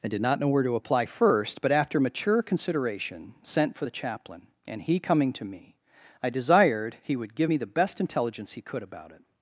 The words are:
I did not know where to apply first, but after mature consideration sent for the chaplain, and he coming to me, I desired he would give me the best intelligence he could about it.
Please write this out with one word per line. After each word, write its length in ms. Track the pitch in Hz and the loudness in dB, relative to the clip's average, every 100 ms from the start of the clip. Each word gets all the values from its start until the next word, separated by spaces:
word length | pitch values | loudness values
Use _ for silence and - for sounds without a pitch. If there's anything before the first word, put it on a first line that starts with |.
I 40 | 110 | -4
did 140 | 104 | -2
not 180 | 120 143 | 0 0
know 80 | 143 | 2
where 160 | 139 | 2
to 120 | 127 | 0
apply 300 | 117 - 127 | -2 0 0
first, 560 | 117 - 226 113 104 - | 0 2 4 4 0 -2
but 100 | 135 | 2
after 280 | 147 147 156 | 2 2 2
mature 420 | 131 - 208 226 | 2 0 0 0
consideration 920 | - 175 - 156 123 101 - 87 95 - | 2 -2 0 -2 -2 -4 -8 -10 -16 -16
sent 320 | - - - | -4 0 0
for 100 | - | -2
the 80 | 147 | -8
chaplain, 560 | - 131 107 - 87 - _ - | -6 -8 -8 -12 -18 -20 _ -12
and 160 | 107 | -8
he 160 | - 180 | -2 -2
coming 340 | - 156 135 | 2 2 2
to 100 | - | -2
me, 320 | 101 95 - _ _ _ - _ | -10 -12 -18 _ _ _ -20 _
I 80 | 127 | -4
desired 680 | 127 123 180 180 110 110 - | -2 6 6 6 4 -4 -8
he 140 | - 131 | -4 -4
would 180 | 110 | -4
give 180 | - 160 | -2 0
me 100 | 156 | 2
the 100 | 107 | 0
best 320 | 151 196 - | 0 0 0
intelligence 540 | 185 147 120 113 101 | -2 0 -2 -4 -12
he 80 | - | -12
could 220 | - 127 | -8 -8
about 280 | 95 82 80 | -8 -14 -16
it. 120 | - _ _ | -20 _ _